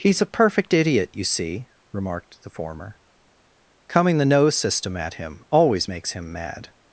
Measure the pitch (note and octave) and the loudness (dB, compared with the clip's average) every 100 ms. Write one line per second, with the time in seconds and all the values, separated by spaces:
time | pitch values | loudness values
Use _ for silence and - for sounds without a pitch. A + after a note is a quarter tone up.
0 | G#3 F#3+ G3+ - A3 - - E3 D#3+ B2 | 2 2 0 4 4 2 2 2 4 2
1 | F2+ - F2+ - E2 F#2 B2+ _ _ G#2 | 0 -4 -4 -4 -4 -8 -12 _ _ -6
2 | F#2+ F2 _ - G2+ - D#2+ D#2+ - - | -6 -6 _ -20 -18 -12 -10 -10 -14 -18
3 | _ _ _ _ _ _ _ _ - F3 | _ _ _ _ _ _ _ _ -2 0
4 | F3+ D#3+ C#3 C#3+ D3 - G#2 - F#2+ F2+ | 2 2 4 4 4 2 -2 -4 -6 -6
5 | E2 - E2 D2 _ D3+ D#3+ F#2+ - F2+ | -8 -8 -12 -14 _ 4 4 2 -4 -8
6 | - F#2 E2+ E2+ D#2+ - - _ _ | -10 -10 -10 -10 -10 -12 -18 _ _